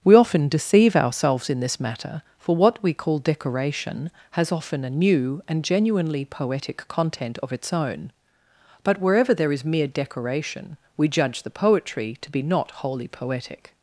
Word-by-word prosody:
We 200 +3 +11
often 225 -11 +7
deceive 200 +8 +5
ourselves 130 -3 +2
in 140 -3 -1
this 125 0 -2
matter, 145 +6 -7 0.2
for 170 - 0
what 220 +6 +5
we 175 -4 +1
call 155 +1 -2
decoration 140 0 -3 0.2
has 170 -1 -1
often 160 -4 -4
a 130 - -6
new 150 -1 +2
and 160 -1 -2
genuinely 180 -6 +1
poetic 135 0 -6
content 155 -8 -3
of 135 - -6
its 125 +7 -6
own; 155 -7 -3 0.7
but 200 -1 +2
wherever 230 +7 +4
there 155 -6 0
is 140 0 -3
mere 155 -2 0
decoration, 140 +5 -6 0.2
we 150 0 +3
judge 135 -4 0
the - - -10
poetry 175 - +1
to 145 - -12
be 135 -2 -2
not 175 +3 -1
wholly 130 -3 -7
poetic. 125 0 -8
150 Hz, 165 wpm, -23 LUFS, 135-180 Hz, 0.7 s, We